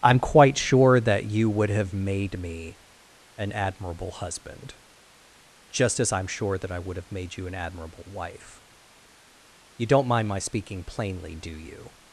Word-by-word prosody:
I'm 125 +1 +8
quite 140 +1 +7
sure 130 -2 +7
that 105 -4 +1
you 110 +1 +1
would 105 0 +1
have 100 -1 -2
made 100 -1 -4
me 80 -2 -11 0.6
an 100 0 -5
admirable 95 -4 -6
husband, - - -11 1.0
just - - +1
as - - +2
I'm 95 0 -2
sure 95 +1 -3
that 95 0 -9
I 90 - -6
would 90 +1 -10
have 90 +2 -13
made 90 -3 -10
you 95 - -9
an 90 - -10
admirable 85 -1 -11
wife. 95 -3 -13 1.1
You 115 - -4
don't 135 +1 +5
mind 115 -3 +1
my 100 -1 -4
speaking 95 -3 -6
plainly, 95 -5 -8
do 80 +1 -12
you? 80 0 -17
95 Hz, 165 wpm, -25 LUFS, 90-110 Hz, 1.1 s, I'm